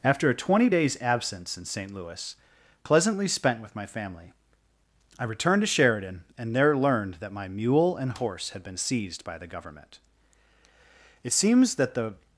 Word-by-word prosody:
After 140 Hz, +3 st, +3 dB
a 125 Hz, -, +1 dB
twenty 205 Hz, -, +3 dB
days 155 Hz, -, +2 dB
absence 120 Hz, -8 st, -2 dB
in 90 Hz, -, -15 dB
Saint 100 Hz, 0 st, -8 dB
Louis, 85 Hz, -3 st, -11 dB, 0.5 s
pleasantly 195 Hz, +6 st, +3 dB
spent 135 Hz, -, 0 dB
with 110 Hz, 0 st, -18 dB
my 105 Hz, -1 st, -8 dB
family, 95 Hz, -5 st, -12 dB, 0.9 s
I 125 Hz, -, -4 dB
returned 165 Hz, -, +1 dB
to 215 Hz, -, 0 dB
Sheridan, 95 Hz, -, +2 dB, 0.2 s
and 115 Hz, -1 st, -7 dB
there 145 Hz, +2 st, +5 dB
learned 120 Hz, -10 st, 0 dB
that 105 Hz, 0 st, -11 dB
my 100 Hz, -2 st, -10 dB
mule 135 Hz, -, +2 dB
and 130 Hz, -1 st, -4 dB
horse -, -, -6 dB
had -, -, -14 dB
been 95 Hz, -1 st, -14 dB
seized 100 Hz, -4 st, -4 dB
by -, -, -10 dB
the -, -, -15 dB
government. -, -, -16 dB, 1.2 s
It 125 Hz, -, -2 dB
seems 240 Hz, +4 st, +5 dB
that 130 Hz, -3 st, -1 dB
the 110 Hz, -3 st, -4 dB
120 Hz, 170 wpm, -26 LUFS, 100-150 Hz, 1.2 s, there